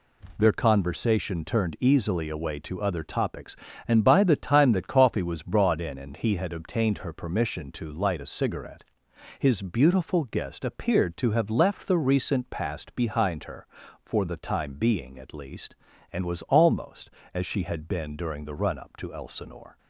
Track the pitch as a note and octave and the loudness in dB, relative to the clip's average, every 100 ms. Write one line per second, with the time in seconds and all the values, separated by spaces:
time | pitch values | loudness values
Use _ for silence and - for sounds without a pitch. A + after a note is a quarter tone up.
0 | _ _ - - A2 - A#2 G#2+ F2 E2+ | _ _ -16 2 2 4 4 4 2 -2
1 | A#2+ A2 - F2 D#2 A2+ F2 - B2 C#3 | 0 0 0 -6 0 0 0 0 2 4
2 | G#2+ F2+ D#2 D#2 D#2+ D2 - F#2 G2+ F2 | 2 -2 -2 -4 -4 -4 -6 -4 -2 -2
3 | D2+ - G#2 - - - - - - A2+ | -4 -2 -2 -4 -14 -18 -18 -14 2 4
4 | G#2+ D#3+ F#3+ D3 - D3 C#3 G2 - C3 | 8 6 6 2 4 4 6 4 2 4
5 | C3 G#2+ F2 E2 - G#2 F#2+ D#2+ E2 C#2 | 6 4 -2 -4 0 2 4 2 -4 -6
6 | C#2 - A2+ F2+ F2+ E2 E2 A2+ A2+ G#2 | -12 -2 0 0 -2 -6 -4 0 0 0
7 | F2+ D#2+ E2+ F#2+ A#2 - C#2 - D#2+ D2+ | -6 -8 -2 0 0 -4 -10 -10 -8 -2
8 | G2 E2 C#2 - C3 E2 B1+ - - _ | -2 -2 -6 -4 -4 -4 -10 -16 -20 _
9 | _ _ - - C#3 A2 F#2+ A2 D#3 F3+ | _ _ -20 0 0 2 -2 2 4 4
10 | - F3 C#3 F#2 C#2 - B2 - - A3 | 0 -2 0 -4 -4 -6 -8 -4 0 2
11 | F#2 - A#2+ A2+ G#2 A2+ F#3+ - - F3+ | 2 0 0 0 0 2 2 0 -2 0
12 | C3+ C#3 - C3 B2 - D#2+ D2+ - - | 4 2 2 -2 -2 -6 -6 -6 -10 -4
13 | A#2 A#2 G2 D#2+ - - - - - - | -2 2 0 -2 -8 -14 -16 -20 -20 -20
14 | _ G#2+ F2+ E2+ - F#2 D2+ C#2 A#2 F#2+ | _ -2 0 -4 -4 -4 -4 -2 0 0
15 | C2 C2 C2 D2+ C2+ - - - _ _ | -4 -16 -14 -12 -10 -10 -10 -14 _ _
16 | _ F#2 F2 F2 - C#3+ E3+ G#2 - - | _ -6 -4 -4 2 4 4 2 -6 -16
17 | - _ - F2+ F#2 G2+ F2 E2 D2+ F#2 | -20 _ -8 -6 -2 -4 -4 -6 -4 -6
18 | D2+ D2+ E2+ D2+ D2+ D2+ G2 C#2 - - | -4 -6 -6 -6 -8 -2 -2 -2 -10 -12
19 | F2 D#2 C#2 - - - - _ | -10 -10 -10 -10 -12 -16 -18 _